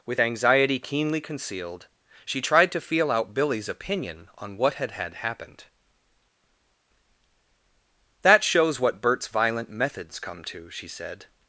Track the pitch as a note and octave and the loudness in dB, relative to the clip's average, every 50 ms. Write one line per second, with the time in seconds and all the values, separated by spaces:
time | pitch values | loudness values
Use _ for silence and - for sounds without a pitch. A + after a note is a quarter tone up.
0 | _ - B2 - A#2 A#2 A#2 G#2+ A#2+ A#2+ C3 C3+ C#3 C3+ C3+ B2+ - - C#3 D3 | _ -4 0 0 0 0 0 2 4 6 6 6 4 2 0 -4 -4 -4 -2 -2
1 | D3+ D3+ D3+ D#3 D3+ - D#3 C3 - - G#2 F#2 F2 F2 F2 F#2 - _ _ _ | -2 0 -2 -4 -6 -8 -10 -10 -8 -8 -8 -8 -8 -8 -10 -12 -16 _ _ _
2 | _ _ - - - - - C3+ B2+ - D#3 D#3+ F3+ F3+ - E3 - - D#3+ D#3+ | _ _ -20 -18 -12 -8 -6 -6 0 4 6 6 6 4 2 -6 -4 -2 0 0
3 | D#3+ D3 A#2+ A2+ G#2+ F#2+ G#2 B2+ D3 D3 B2+ A2 G2+ - F#2 _ - - G3 F#3+ | 2 2 2 0 0 0 0 0 0 2 0 -2 -4 -8 -10 _ -6 -4 -4 -4
4 | C3 F2+ D#2+ D#2+ E2+ - _ - - G#2 G2 G2 B2 C#3 - - C#3+ A#2 G2+ - | -4 -6 -10 -12 -16 -20 _ -12 -12 -12 -2 0 0 0 0 -2 -8 -8 -6 -8
5 | F2+ E2+ F2 - - A2+ A#2 - - - - - - _ _ _ _ _ _ _ | -8 -8 -8 -6 -6 -6 -6 -6 -12 -16 -16 -20 -20 _ _ _ _ _ _ _
6 | _ _ _ _ _ _ _ _ _ _ _ _ _ _ _ _ _ _ _ _ | _ _ _ _ _ _ _ _ _ _ _ _ _ _ _ _ _ _ _ _
7 | _ _ _ _ _ _ _ _ _ _ _ _ _ _ _ _ _ _ _ _ | _ _ _ _ _ _ _ _ _ _ _ _ _ _ _ _ _ _ _ _
8 | _ _ _ _ - F#3 G#3 G#3 - - - E3+ D#3+ D#3+ C#3+ A#2+ B2+ A#2+ - G2+ | _ _ _ _ 6 8 8 8 6 2 2 4 4 4 2 2 2 0 0 2
9 | - A#2 B2 B2 - - - A2 A2+ A2+ A2+ A2+ A2+ - G#2+ A2 B2+ C#3+ - G#2 | 2 2 2 2 -2 -4 0 0 2 2 0 -4 -6 -8 -4 -2 -2 -2 -2 -8
10 | F2 E2 - - - G2 F2 F2 E2 - - F2 E2 E2+ - - - E2+ - - | -12 -12 -12 -12 -12 -12 -12 -12 -14 -14 -14 -14 -14 -14 -14 -14 -14 -14 -12 -12
11 | F2 E2+ F2+ G2+ - _ _ _ _ | -10 -10 -10 -12 -16 _ _ _ _